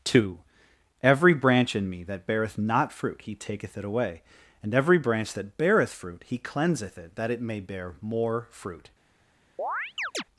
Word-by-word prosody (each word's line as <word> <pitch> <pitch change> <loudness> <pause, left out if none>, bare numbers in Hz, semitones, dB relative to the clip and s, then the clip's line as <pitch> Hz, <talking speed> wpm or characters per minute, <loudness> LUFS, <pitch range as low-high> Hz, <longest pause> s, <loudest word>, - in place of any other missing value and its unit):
Two 100 -9 +4 0.6
Every 140 +7 +8
branch 125 -4 +4
in 100 -3 -1
Me 90 -1 -10
that 95 -1 -10
beareth 110 -1 -1
not 110 +2 +2
fruit, - - -6
He 110 - -9
taketh 105 0 -10
it 100 - -8
away: 100 -6 -3 0.4
and 105 - -5
every 135 +8 +6
branch 115 - -1
that 100 0 -9
beareth 180 +8 +4
fruit, 90 -1 -13
He 125 - -5
cleanseth 140 - -2
it, 85 +2 -18
that 115 +1 -3
it 120 0 -4
may 110 -3 -5
bear 90 -2 -11
more 115 +2 -3
fruit. 100 -7 -13
110 Hz, 160 wpm, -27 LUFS, 100-125 Hz, 0.6 s, Every